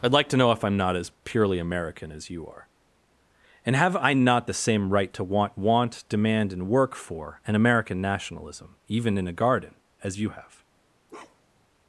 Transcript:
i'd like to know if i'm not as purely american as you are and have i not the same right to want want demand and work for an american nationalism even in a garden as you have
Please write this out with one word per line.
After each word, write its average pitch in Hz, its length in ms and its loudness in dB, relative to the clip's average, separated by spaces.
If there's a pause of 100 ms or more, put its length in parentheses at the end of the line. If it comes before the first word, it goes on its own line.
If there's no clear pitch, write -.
i'd 123 100 2
like 143 160 2
to 139 80 2
know 123 140 6
if 110 120 0
i'm 101 140 0
not 92 180 0
as 87 160 -6 (140)
purely 101 340 0
american 85 520 -6
as 76 180 -16
you 85 180 -10
are - 220 -20 (920)
and 117 120 0
have 175 200 2
i 143 180 2
not 123 340 4
the 95 80 -4
same 101 400 0
right 101 180 2
to 95 140 -6
want 101 320 0
want 113 500 0
demand 107 460 0
and 90 160 -6
work 131 260 2
for 78 500 -12
an 104 80 -2
american 110 460 2
nationalism 85 800 -8 (100)
even 107 300 -2
in 90 100 -2
a 87 60 -8
garden 117 420 -2 (260)
as 95 160 -6
you 104 120 -4
have - 340 -18 (1300)